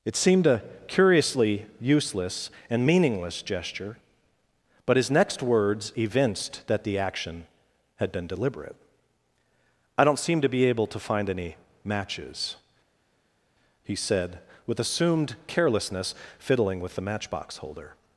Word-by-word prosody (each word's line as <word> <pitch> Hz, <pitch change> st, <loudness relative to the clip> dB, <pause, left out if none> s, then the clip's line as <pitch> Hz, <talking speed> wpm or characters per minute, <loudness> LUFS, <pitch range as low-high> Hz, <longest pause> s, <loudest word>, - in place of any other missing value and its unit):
It -, -, -5 dB
seemed 185 Hz, -3 st, +6 dB
a 115 Hz, -8 st, +4 dB, 0.2 s
curiously 140 Hz, -, +4 dB
useless 120 Hz, -9 st, 0 dB, 0.2 s
and 120 Hz, +4 st, +2 dB
meaningless 110 Hz, -, +3 dB
gesture, 85 Hz, -, -7 dB, 0.9 s
but 125 Hz, -, +4 dB
his 130 Hz, 0 st, +3 dB
next 165 Hz, -1 st, +3 dB
words 105 Hz, -3 st, +1 dB
evinced 135 Hz, +4 st, -1 dB
that 110 Hz, -1 st, 0 dB
the 105 Hz, -2 st, -2 dB
action 85 Hz, -4 st, -5 dB, 0.5 s
had -, -, -2 dB
been 85 Hz, -, -6 dB
deliberate. -, -, -5 dB, 1.2 s
"I 140 Hz, -, +8 dB
don't 145 Hz, -2 st, +4 dB
seem 165 Hz, -2 st, +1 dB
to 135 Hz, -, +3 dB
be 130 Hz, 0 st, +3 dB
able 115 Hz, -4 st, +2 dB
to -, -, -9 dB
find 105 Hz, -3 st, -2 dB
any 90 Hz, -4 st, -6 dB, 0.3 s
matches" 100 Hz, 0 st, -5 dB, 1.3 s
he -, -, -5 dB
said 90 Hz, -1 st, -2 dB, 0.2 s
with 120 Hz, 0 st, -4 dB
assumed 155 Hz, +1 st, +1 dB
carelessness, -, -, 0 dB, 0.2 s
fiddling 95 Hz, -2 st, +1 dB
with 90 Hz, -, -9 dB
the -, -, -6 dB
matchbox 105 Hz, +2 st, -6 dB
holder. -, -, -14 dB
110 Hz, 130 wpm, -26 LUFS, 95-140 Hz, 1.3 s, I